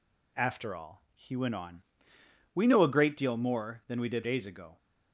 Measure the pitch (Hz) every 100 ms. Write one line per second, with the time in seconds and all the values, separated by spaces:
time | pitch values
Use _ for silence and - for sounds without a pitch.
0 | _ _ _ - 123 - 110 87 78 -
1 | _ _ - 127 127 101 87 87 _ _
2 | _ _ _ _ _ - 240 240 160 139
3 | 151 147 135 117 123 120 107 117 - 120
4 | 120 117 113 127 101 92 85 80 _ _
5 | _